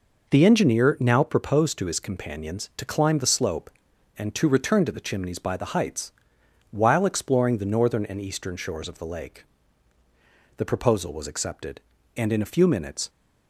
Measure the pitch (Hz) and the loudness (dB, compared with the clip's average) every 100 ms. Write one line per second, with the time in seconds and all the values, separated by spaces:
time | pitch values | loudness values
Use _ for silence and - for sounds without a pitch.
0 | _ _ _ 139 185 233 175 113 131 - | _ _ _ 6 6 6 6 6 4 4
1 | 123 123 151 135 - 143 160 - 92 78 | 4 4 4 0 2 2 2 -2 -4 -4
2 | - 92 82 76 78 90 - - - - | -6 -10 -8 -10 -8 -10 -10 -12 -6 0
3 | 151 156 123 - 117 78 - _ _ _ | 2 2 0 0 0 -2 -10 _ _ _
4 | _ - 107 - 160 131 - 214 139 110 | _ -8 -8 0 2 2 2 2 2 -4
5 | - 101 92 87 92 92 101 180 110 - | -8 -6 -6 -6 -6 -6 -4 -4 -4 -6
6 | - _ _ _ _ _ _ 101 110 156 | -12 _ _ _ _ _ _ 2 4 4
7 | 196 - - 127 123 117 98 113 120 117 | 2 -2 0 2 2 0 0 2 2 0
8 | 104 98 98 - 98 87 - 80 80 80 | -4 -8 -8 -8 -8 -8 -8 -8 -10 -12
9 | 82 85 65 - _ _ _ _ _ _ | -10 -10 -12 -16 _ _ _ _ _ _
10 | _ _ _ _ _ - 110 120 123 107 | _ _ _ _ _ -8 -2 0 2 0
11 | 85 78 73 - 90 - 76 - _ _ | -2 -10 -10 -8 -8 -8 -12 -12 _ _
12 | _ - 110 107 101 - 180 110 71 - | _ -4 -2 0 -2 2 2 2 -4 -10
13 | - _ _ _ | -12 _ _ _